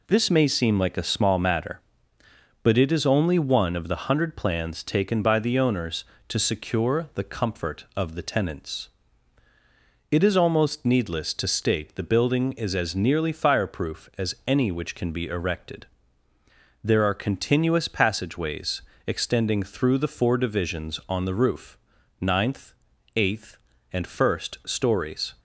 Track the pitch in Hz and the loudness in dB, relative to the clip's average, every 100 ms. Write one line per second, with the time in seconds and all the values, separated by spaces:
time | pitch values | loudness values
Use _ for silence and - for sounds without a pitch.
0 | _ 220 - 170 147 - 117 101 92 95 | _ 2 4 4 4 2 2 4 2 -2
1 | 90 - 101 92 92 82 - - _ _ | -4 2 2 4 2 0 -4 -14 _ _
2 | _ _ _ _ _ _ 117 113 135 160 | _ _ _ _ _ _ 4 4 4 2
3 | 135 143 165 180 139 127 90 87 85 85 | 4 4 4 2 4 2 2 -2 -4 -6
4 | - 143 165 - 98 85 82 82 - 104 | 0 0 0 -2 -2 0 -4 -8 -2 -2
5 | 98 113 107 110 113 127 131 95 82 - | 0 0 2 2 0 0 0 -2 -4 -8
6 | - _ _ 113 - 110 - 113 117 147 | -12 _ _ -4 -2 -4 -2 -2 0 -2
7 | 156 - - - 117 - 80 76 - - | -4 -8 -8 -4 -4 -2 -8 -8 -10 -6
8 | 87 82 - 113 90 69 - - - _ | -6 -6 -4 -2 -2 -6 -10 -12 -14 _
9 | _ _ _ _ _ _ _ _ _ _ | _ _ _ _ _ _ _ _ _ _
10 | _ 156 202 185 170 160 151 - 120 127 | _ 2 4 4 4 4 2 0 2 2
11 | 101 82 76 - 98 - - 85 76 - | 2 -4 -6 -6 -4 -2 0 -2 -4 -10
12 | - 113 120 127 131 - 104 92 87 92 | 0 2 2 0 -2 -4 -4 -2 -2 0
13 | 110 151 160 156 151 131 95 - 82 78 | 2 2 -2 0 2 2 0 -4 -6 -6
14 | - - 92 - - 143 117 85 82 - | -14 -8 -6 -6 0 0 2 -2 -6 -6
15 | 87 80 80 87 90 85 - - - _ | -6 -4 -6 -4 -4 -4 -8 -16 -16 _
16 | _ _ _ _ _ _ _ _ 104 110 | _ _ _ _ _ _ _ _ 2 4
17 | 104 98 107 98 - 147 165 165 - - | 2 0 -2 -2 0 2 2 0 -2 2
18 | 120 - 87 - 80 78 - - - _ | 2 2 -8 -4 -4 -4 -8 -10 -14 _
19 | - 101 - 120 110 107 95 - 127 131 | -6 -6 0 0 2 0 -2 -2 0 2
20 | 143 - 120 123 123 104 85 85 78 - | -2 0 0 2 0 -2 -2 -4 -8 -10
21 | - 92 92 92 123 78 - _ _ _ | -4 -2 -2 0 0 -2 -12 _ _ _
22 | _ _ 92 92 113 135 - _ _ _ | _ _ 0 2 0 -4 -16 _ _ _
23 | _ 113 98 110 - - _ _ _ 92 | _ -2 -2 -2 -12 -20 _ _ _ -6
24 | 90 - 127 85 - - - - 123 104 | -6 0 0 0 -8 -14 -10 -2 0 0
25 | 78 80 - - | -2 -8 -12 -10